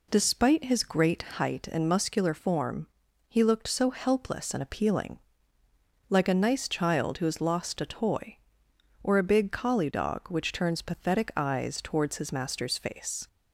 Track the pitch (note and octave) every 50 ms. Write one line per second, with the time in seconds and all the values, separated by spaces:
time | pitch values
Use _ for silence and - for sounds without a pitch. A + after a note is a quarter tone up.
0 | _ _ - G#3 - - - _ A#3+ B3+ D4+ D#4+ - B3+ B3+ A3+ - - - E3
1 | D#3+ E3 E3+ - - - - - C3+ C3 C3 B2+ - - - D#3+ D#3+ D#3+ F3 G3+
2 | - - - G#3+ F#3+ E3+ D3+ - - F#3+ F3+ D3+ B2+ B2 - - D#3 _ _ _
3 | _ _ _ _ _ _ - A3+ A3+ A3 A3+ A3 - - - - B3+ B3+ B3+ -
4 | - B3+ C4 B3+ - - - - - - - - C#3 - - - G#3 G#3+ F#3+ C#3+
5 | - - - - _ _ _ _ _ _ _ _ _ _ _ _ _ _ _ _
6 | _ _ F#3+ F#3+ F#3+ - F#3 F#3 G3 A3+ C4+ C4 - - - - F3+ E3+ E3+ C#3
7 | A#2 - - - F3 D#3+ D#3+ - D#3 E3 E3+ F3 - - - - G3+ - - -
8 | A3+ G#3+ D3+ - - - - _ _ _ _ _ _ _ _ _ _ _ _ _
9 | - G3 G3 G3 F#3 F#3 G#3 G#3+ G#3 G3 - - - B3 B3+ A3 D#3+ C#3 - -
10 | C#2+ C#2+ - - _ - F3+ D#3+ - - - - F3+ E3+ E3+ - - - E3+ -
11 | - F3 F#3 G#3+ A3 - - - D3 C#3 C3+ B2+ A#2+ B2 C#3 - - - - D#3
12 | D3+ D3 - - D3+ - - C3+ C3 - - - A#2+ A#2+ - - - - - -
13 | - - - - - _ _ _ _ _